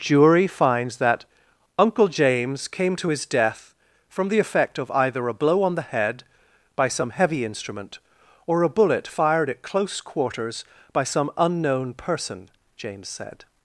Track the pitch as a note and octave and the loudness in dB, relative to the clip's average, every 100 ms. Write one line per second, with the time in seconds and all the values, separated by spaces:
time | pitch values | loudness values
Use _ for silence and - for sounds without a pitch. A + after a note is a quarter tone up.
0 | - C#3+ D3+ E3+ F#3+ - C#3 A#2+ B2 - | 4 6 8 6 2 0 2 2 -4 -2
1 | B2 A#2 - _ _ _ _ - A3 A3 | 0 0 -4 _ _ _ _ 2 2 4
2 | G3+ D#3 C3+ B2+ B2 C#3 - - F#3 F#3 | 2 4 2 2 -2 -6 -10 -4 -4 -2
3 | F3 D3 - C3 A2 - - _ _ _ | -4 -4 0 2 2 0 -20 _ _ _
4 | _ - F#3+ G#3+ - F3 C#3 - B2+ C3+ | _ -6 0 0 2 0 0 -4 -4 0
5 | C3 B2+ A#2+ A#2 D3+ F#3 F#3+ E3+ - A#2+ | 0 0 -4 0 0 2 0 -2 -4 -2
6 | G#2+ B2+ _ _ _ _ _ - C3 - | -2 -4 _ _ _ _ _ -2 -2 -2
7 | B2 D3 F3+ D#3 A2+ G#2 - G#2 G2+ - | -6 0 0 0 -4 -6 -12 -12 -14 -18
8 | _ _ _ _ - E3+ E3+ G#3+ G3 A2+ | _ _ _ _ -2 0 2 4 4 2
9 | - - D#3 D#3+ C#3 A#2+ - F#3+ G3 - | -2 0 2 2 0 -4 -4 -2 -2 -8
10 | - - B2 - A2+ - - - _ D3 | -8 -4 -4 -4 -8 -8 -16 -20 _ -4
11 | C3 D#3 C#3+ - E3+ F3 D3+ C3 B2+ A#2+ | -2 -2 -2 0 0 0 0 -2 -4 -8
12 | - E3 - F#2+ F#2 _ _ - A2 G2+ | -6 -6 -6 -12 -16 _ _ -14 -12 -12
13 | F#2+ - - - - _ | -14 -14 -14 -16 -20 _